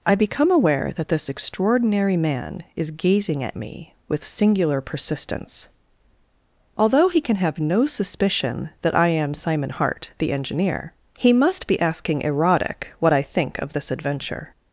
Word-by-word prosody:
I 200 - +5
become 220 - +2
aware 200 - +3
that 160 -2 -5
this 155 -4 -1
extraordinary 200 - +1
man 160 +2 -3
is 160 -1 -4
gazing 175 -3 +1
at - - -6
me 165 - -12
with 150 -1 -3
singular 185 -10 +2
persistence. - - -5 1.1
Although 265 +12 +5
he 340 -3 +2
can 230 -7 0
have 170 -4 -1
no 175 - +2
suspicion 200 - -1
that 165 - +1
I 170 - +5
am 150 -3 0
Simon 155 -3 -2
Hart, - - -3
the - - -1
engineer, 160 +5 -2 0.2
he 245 -1 +5
must 300 +10 +3
be - - +1
asking 160 -2 -1
erotic 155 +4 0
what 165 -1 +5
I 140 -1 +4
think 145 +1 -3
of 145 - -6
this 145 -2 -4
adventure. 140 +1 -5
170 Hz, 155 wpm, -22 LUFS, 150-205 Hz, 1.1 s, I